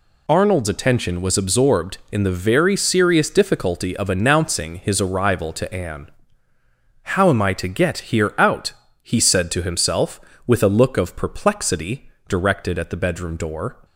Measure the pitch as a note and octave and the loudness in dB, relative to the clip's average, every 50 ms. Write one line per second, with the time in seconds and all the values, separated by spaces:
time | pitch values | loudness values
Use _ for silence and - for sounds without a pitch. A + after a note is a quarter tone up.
0 | _ _ _ _ _ - D3+ F3+ G3+ G#3 G3 D3+ A2 G#2 F#2+ - - C3 B2 A#2 | _ _ _ _ _ 2 2 4 4 4 4 2 2 -2 -4 0 2 2 2 2
1 | - F2+ F2 F2 F#2 F#2 - G#2 G2 F#2 G2+ A#2+ C3 C#3+ A#2 F2+ E2 F#2+ - - | 0 -2 -4 -2 -2 0 0 0 0 0 2 2 4 4 4 2 0 -6 -10 -14
2 | - - - G#2 G2+ F#2+ F#2 F2 F2+ A2 A#2 C#3+ E3+ G3 G3+ - - - - F3+ | -14 -6 -2 0 0 0 -2 0 2 2 4 4 4 2 0 0 -2 0 2 2
3 | F3+ F3 F3 D#3 D3 - - - G#3 - D#3+ - - F#2+ F2 - - F#2 - - | 2 4 4 2 0 2 2 2 2 2 0 -2 0 -4 -2 -2 -4 -6 -4 -4
4 | G2+ F#2+ F#2 F#2 G#2+ C3 D3 D#3 D#3+ - - - D#2 D#2+ E2+ F2 - A2 G2 F#2 | -4 -2 -2 0 2 2 2 2 2 0 -4 -6 -6 -8 -10 -6 -4 -2 0 0
5 | G2+ F#2 F#2+ F#2 F#2+ G2+ F#2+ E2+ E2 D#2+ E2 - - - - F#2+ F2+ E2 D2+ D2 | 0 -2 -2 0 0 0 0 0 -4 -8 -6 -8 -8 -8 -8 -8 -8 -8 -10 -12
6 | C#2+ - - - _ _ _ _ _ _ _ _ _ _ _ _ _ _ _ _ | -14 -18 -20 -20 _ _ _ _ _ _ _ _ _ _ _ _ _ _ _ _
7 | _ - - E3 G3 F#3 C#3 A2 G2+ F#2+ F#2+ - - F2+ F#2 - F3+ E3 - - | _ -6 0 2 4 4 4 4 2 0 -2 -2 -6 -8 -2 -2 -2 -2 -2 -8
8 | - - - A2 G#2+ G2+ - - - G#3 - - - - - - _ _ _ _ | -8 -2 0 0 0 0 2 2 2 2 2 -2 -6 -12 -12 -12 _ _ _ _
9 | _ - - A2 - - - F#2+ F2 E2+ - F#2 E2+ F2+ E2+ - - - E2+ G2 | _ -2 0 2 2 2 2 2 0 0 -4 -4 -4 -4 -4 -2 -2 -2 0 0
10 | C#3+ - - - - - - _ - - A#2+ - - G2 G2+ A2 C3 C3 - - | -2 -2 -4 -20 -20 -20 -20 _ 0 0 2 4 4 2 4 4 4 4 2 -2
11 | F2+ - - - - F2 - - - G#3 G#3 - - - F#2 D#2+ D#2 F2+ A#2+ - | -4 -4 -4 -8 -8 -8 -8 0 0 0 0 0 -4 -4 -4 -4 -4 -8 -8 -10
12 | - - _ _ _ _ G2+ F2+ F2 G2 F#2+ - - F#2 F2 F2 E2+ - - F2 | -12 -20 _ _ _ _ -2 0 2 0 0 0 -4 -4 -4 -4 -4 -6 -4 -4
13 | F#2 F2+ E2+ F2 F2+ E2 E2 D#2 F2 D#2+ D#2 D#2+ F2+ B2 - - - _ _ | -2 -4 -4 -4 -6 -8 -6 -6 -6 -8 -6 -6 -8 -8 -10 -14 -20 _ _